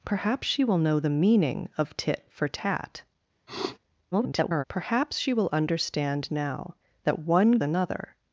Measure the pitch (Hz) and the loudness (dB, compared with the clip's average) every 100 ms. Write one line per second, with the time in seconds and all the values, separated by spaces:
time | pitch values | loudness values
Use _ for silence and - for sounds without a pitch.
0 | - 196 208 262 - - 254 180 160 151 | -4 -4 -2 -4 -4 0 2 2 4 2
1 | 147 147 190 226 143 - - - 151 - | 2 2 4 4 4 -2 -6 -4 -4 -4
2 | - - _ - 147 - 202 180 - - | -4 -4 _ -6 -4 -4 -4 -4 -6 -16
3 | _ _ _ _ - - - - _ _ | _ _ _ _ -14 -8 -8 -10 _ _
4 | _ 190 247 139 - 160 135 185 - 233 | _ -2 0 -2 0 -2 -2 -6 -2 -2
5 | 302 - - 233 196 156 156 165 - 156 | -2 -4 0 0 2 0 0 0 -2 -2
6 | 143 143 143 151 143 131 - - _ _ | -2 -2 -2 -4 -2 -6 -10 -16 _ _
7 | - - 156 170 220 240 147 170 180 - | -2 -2 2 4 6 4 2 0 -2 -4
8 | - _ _ | -8 _ _